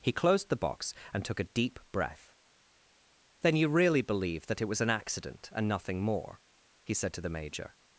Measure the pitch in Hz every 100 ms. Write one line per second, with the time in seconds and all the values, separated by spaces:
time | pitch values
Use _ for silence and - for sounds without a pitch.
0 | - - 170 196 - 127 80 - - -
1 | - 101 - - 90 - 123 - - 101
2 | 71 - - _ _ _ _ _ _ _
3 | _ _ _ _ 170 156 156 160 180 147
4 | 113 101 92 82 - - 107 107 113 110
5 | - - 69 - - - 107 98 - 92
6 | 107 104 - - _ _ _ _ - 110
7 | 95 - 85 80 76 - - _ _